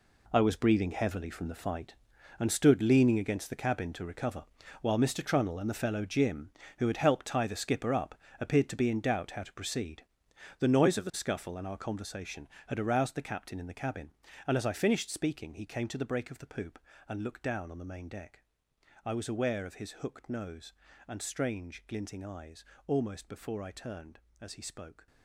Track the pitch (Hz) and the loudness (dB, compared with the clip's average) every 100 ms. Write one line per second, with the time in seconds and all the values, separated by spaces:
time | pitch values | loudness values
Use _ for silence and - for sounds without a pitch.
0 | _ _ _ 117 110 95 113 107 92 - | _ _ _ 4 4 6 6 6 4 0
1 | 107 92 87 - 85 87 101 82 82 - | -2 -2 -8 -6 -8 -4 -4 -4 -8 -18
2 | _ _ - - 117 - 151 113 110 131 | _ _ -20 -2 0 8 8 8 8 8
3 | 127 110 101 101 - - 131 123 87 - | 8 6 2 -2 -4 -4 -2 -2 -4 -6
4 | 87 - 123 82 - _ - - 113 107 | -8 -4 -4 -6 -14 _ -20 -4 2 4
5 | 135 - - 147 101 87 107 113 120 107 | 4 2 2 2 2 -2 -4 -2 -2 -2
6 | 101 139 131 78 80 _ - - 120 113 | 0 2 2 2 -12 _ -20 0 0 4
7 | 156 127 - 131 113 104 - 131 113 127 | 4 4 0 0 0 -2 -2 0 2 -2
8 | 78 - - - - 143 135 113 120 113 | -2 -12 -20 -10 2 4 4 0 0 2
9 | 127 104 - - 95 - 95 131 87 76 | 0 -2 -4 -8 -10 -10 -6 -6 -6 -10
10 | _ _ _ - - - 131 131 170 185 | _ _ _ -20 -20 2 6 8 8 6
11 | 185 - - 95 - 90 95 98 - 104 | -4 -6 -2 -4 -4 -6 -6 -6 -6 -6
12 | 101 98 90 - 71 - - - 107 123 | -6 -10 -10 -12 -14 -20 -6 -2 2 2
13 | 135 - - 104 - 92 87 87 135 87 | 2 -2 -6 -8 -6 -8 -8 -6 -6 -6
14 | 76 _ - - - 131 117 101 196 226 | -14 _ -20 -8 0 2 0 2 2 2
15 | - - 156 - 78 82 104 123 117 131 | 0 -2 -2 -2 -12 -10 -8 -4 -4 -2
16 | 131 123 120 139 - - 85 - _ - | -2 -2 -4 -14 -10 -8 -8 -12 _ -20
17 | - 104 110 - 135 113 85 85 90 92 | -8 -6 -6 -4 -4 -4 -6 -10 -10 -10
18 | 90 104 82 _ _ _ _ _ _ - | -10 -12 -14 _ _ _ _ _ _ -10
19 | 110 113 113 110 127 107 92 - 107 - | -4 -4 -2 0 0 0 -6 -8 -12 -8
20 | - - - 120 95 80 - _ - - | -8 -8 -8 -6 -6 -12 -16 _ -20 -20
21 | - 107 - - 131 104 87 - - 110 | -12 -10 -8 -2 -2 -2 -8 -14 -8 -6
22 | 101 95 101 92 78 80 - - - 143 | -6 -8 -10 -10 -14 -18 -20 -18 0 0
23 | 113 98 - 104 - 107 95 - 123 95 | 0 -6 -12 -12 -6 -6 -6 -10 -10 -10
24 | 80 80 _ _ 101 - - - 82 - | -12 -20 _ _ -16 -12 -14 -14 -16 -16
25 | _ _ | _ _